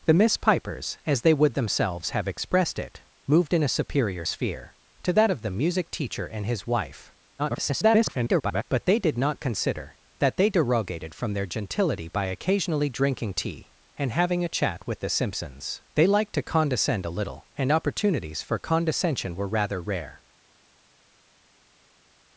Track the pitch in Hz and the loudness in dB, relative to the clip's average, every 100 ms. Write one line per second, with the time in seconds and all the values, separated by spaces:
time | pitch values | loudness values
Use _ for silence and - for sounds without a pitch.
0 | - 165 220 - - 165 - 67 - - | 4 6 4 4 2 2 -2 -8 -10 -8
1 | - 135 165 147 151 131 113 - 104 87 | -2 2 4 6 4 2 -2 0 -2 -2
2 | - 113 95 - - 180 170 - 76 - | -4 -2 -4 -6 -2 0 0 -4 -8 -12
3 | _ _ - 156 170 170 147 - 135 143 | _ _ 2 2 4 0 0 -2 0 0
4 | 110 90 82 - 110 73 60 _ _ _ | 0 -2 -6 -4 -4 -4 -12 _ _ _
5 | - 175 214 139 104 95 156 175 165 - | 0 2 2 0 -2 -2 0 -2 -4 -6
6 | 135 - 87 107 104 113 - 117 78 - | -6 -4 -6 -4 -4 -4 -2 -2 -2 -12
7 | - _ _ - 143 - - 135 220 226 | -20 _ _ -6 -4 -2 -2 2 4 4
8 | 226 135 117 175 104 98 - 127 - 214 | 2 0 2 2 2 -2 0 0 2 2
9 | 175 120 139 - 135 110 143 92 - - | 2 0 -2 0 -4 -2 -2 -4 -8 -16
10 | _ _ 139 - 208 180 123 120 101 85 | _ _ 0 4 2 4 4 2 0 -6
11 | 80 - 113 101 98 113 104 - 180 95 | -8 -6 -2 -2 -2 -4 -4 0 0 0
12 | 85 101 95 95 - 196 - 151 143 120 | -2 -2 -2 -2 0 0 0 0 0 2
13 | 139 131 107 - 107 73 - _ _ - | 0 0 -4 -4 -6 -8 -16 _ _ -4
14 | 135 127 175 175 175 - 123 82 - 107 | -2 0 0 0 -2 0 -2 -2 -6 -4
15 | 95 - 117 - 76 65 - - _ - | -2 -2 -2 -4 -10 -10 -12 -12 _ 2
16 | 180 202 214 - - 160 151 127 - 107 | 4 4 2 -4 0 0 2 0 0 0
17 | 90 90 104 82 - - 135 156 147 - | -2 -4 -4 -6 -12 -4 0 2 0 0
18 | 208 143 80 78 - 110 - 165 165 - | 0 0 -2 -8 -4 -4 0 0 0 0
19 | 175 135 92 87 98 107 101 95 90 92 | 0 -2 -4 -4 -2 0 0 -2 -2 -4
20 | 73 - _ _ _ _ _ _ _ _ | -6 -14 _ _ _ _ _ _ _ _
21 | _ _ _ _ _ _ _ _ _ _ | _ _ _ _ _ _ _ _ _ _
22 | _ _ _ | _ _ _